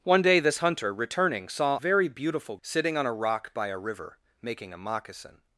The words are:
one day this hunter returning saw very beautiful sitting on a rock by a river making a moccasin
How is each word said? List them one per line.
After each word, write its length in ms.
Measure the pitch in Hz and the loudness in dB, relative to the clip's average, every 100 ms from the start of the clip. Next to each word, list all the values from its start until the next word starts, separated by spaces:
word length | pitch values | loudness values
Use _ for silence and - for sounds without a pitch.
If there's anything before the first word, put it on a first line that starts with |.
one 200 | 185 185 | 6 6
day 160 | 185 180 | 8 6
this 180 | 151 147 | 4 2
hunter 340 | 170 165 104 | 0 0 -4
returning 560 | 101 117 - 180 110 92 | -2 -4 0 0 0 -6
saw 300 | - 143 139 | -2 0 0
very 320 | 160 196 175 | 2 2 2
beautiful 480 | 120 151 156 - 98 | -2 -4 -4 -6 -12
sitting 340 | - 165 160 | -2 0 0
on 120 | 156 135 | 0 -2
a 60 | |
rock 420 | 113 110 110 - | 0 0 -2 -4
by 140 | 117 104 | -6 -4
a 80 | 95 | -4
river 420 | 107 101 82 - _ _ | -6 -8 -12 -16 _ _
making 320 | 117 113 95 | -10 -8 -10
a 40 | 87 | -10
moccasin 640 | 101 110 - 92 76 _ _ | -6 -6 -6 -18 -18 _ _